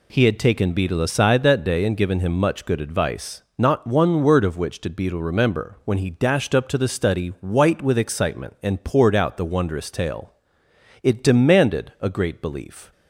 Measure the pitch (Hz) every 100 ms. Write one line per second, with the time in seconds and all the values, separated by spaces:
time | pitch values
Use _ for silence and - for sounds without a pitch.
0 | _ - 120 107 127 110 92 87 92 85
1 | 82 - 107 127 143 131 85 85 104 107
2 | 95 92 90 87 98 - - 80 73 80
3 | 76 55 - - _ - 127 151 117 131
4 | 175 165 139 151 98 85 85 - 90 82
5 | 92 87 82 92 120 80 - - - 95
6 | 95 82 123 139 - 135 127 135 127 -
7 | 110 90 90 90 95 117 151 - 135 117
8 | 110 - 87 60 65 _ 101 95 - 139
9 | 117 101 82 - 85 90 87 76 - -
10 | 82 55 - _ _ _ _ _ _ _
11 | 127 117 143 120 135 190 135 73 57 _
12 | 101 98 87 - 82 69 50 - - _